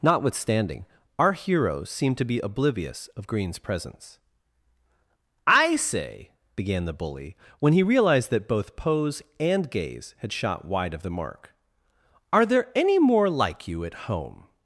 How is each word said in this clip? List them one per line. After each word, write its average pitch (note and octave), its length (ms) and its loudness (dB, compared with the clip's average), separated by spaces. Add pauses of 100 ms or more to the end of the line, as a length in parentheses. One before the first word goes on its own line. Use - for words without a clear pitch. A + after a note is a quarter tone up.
Notwithstanding, A2+ 840 0 (340)
our F#3 140 4
heroes G#2+ 560 0
seem C3+ 260 0
to B2 100 -2
be A#2+ 140 -2
oblivious G#2 760 -2
of G#2+ 120 -10
Green's G2 320 -4
presence. - 600 -8 (1300)
'I D#4 300 4
say," B1 560 -6 (240)
began F#2 300 -2
the E2 80 -4
bully, C#2+ 420 -8 (240)
when D3 140 4
he F#3 100 6
realized F#3+ 480 4
that G#2+ 160 0
both G#2+ 280 -2
pose D3+ 460 -2 (180)
and E3+ 300 0
gaze C2 480 -6
had - 160 -8
shot - 320 -4
wide F2+ 280 -2
of D#2+ 100 -10
the F#2+ 60 -6
mark," E2+ 460 -8 (760)
are A3 120 6
there A#3+ 300 0
any G4 220 4
more A#3+ 320 6
like A#2 380 -2
you E2+ 180 -4
at - 200 -12
home?" B1+ 420 -6 (180)